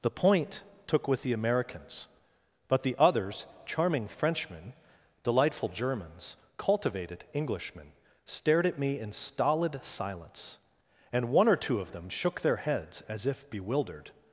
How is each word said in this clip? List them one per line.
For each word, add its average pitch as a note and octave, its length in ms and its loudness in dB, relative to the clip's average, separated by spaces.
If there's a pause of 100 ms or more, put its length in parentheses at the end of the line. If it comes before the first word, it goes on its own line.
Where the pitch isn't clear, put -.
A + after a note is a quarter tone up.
The A#2+ 100 2
point F#3 520 4 (240)
took - 200 2
with C3+ 140 2
the B2+ 120 0
Americans; A#2 720 0 (600)
but C3 140 4
the B2+ 160 0
others, A#2+ 480 4 (220)
charming D#3 400 0
Frenchmen, A2 680 -4 (480)
delightful B2+ 480 2
Germans, F2+ 720 -6 (200)
cultivated F#2+ 760 -2
Englishmen, G2 580 -6 (340)
stared E3 400 2
at E3+ 140 0
me C#3 180 0
in G#2+ 140 -6
stolid D3 720 -2
silence, - 760 -8 (520)
and B2 200 0
one G3 180 6
or F#3+ 80 6
two A2 240 -2
of F2+ 100 -8
them E2+ 160 -10
shook - 340 -4
their C3+ 160 2
heads G#2 520 -4
as G#2+ 160 -8
if C3+ 240 -4
bewildered. G2 600 -4 (220)